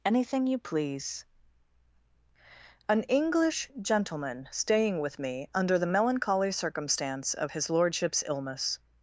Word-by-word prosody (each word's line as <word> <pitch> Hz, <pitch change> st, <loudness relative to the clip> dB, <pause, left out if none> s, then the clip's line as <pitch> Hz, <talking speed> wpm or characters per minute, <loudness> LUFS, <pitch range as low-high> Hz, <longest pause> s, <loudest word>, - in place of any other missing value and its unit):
Anything 255 Hz, +5 st, +2 dB
you 260 Hz, 0 st, +1 dB
please. 145 Hz, -, -4 dB, 1.6 s
An 215 Hz, +1 st, +4 dB
English 320 Hz, +3 st, +2 dB
gentleman 155 Hz, -, -2 dB
staying 215 Hz, -5 st, +2 dB
with 145 Hz, -1 st, -5 dB
me 130 Hz, 0 st, -5 dB
under 185 Hz, -1 st, +3 dB
the 175 Hz, -, 0 dB
melancholy 195 Hz, 0 st, +2 dB
circumstance 145 Hz, -6 st, -1 dB
of 150 Hz, -, -4 dB
his 150 Hz, +1 st, -2 dB
lordship's 170 Hz, 0 st, +2 dB
illness. 135 Hz, -3 st, -2 dB
175 Hz, 115 wpm, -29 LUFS, 145-215 Hz, 1.6 s, An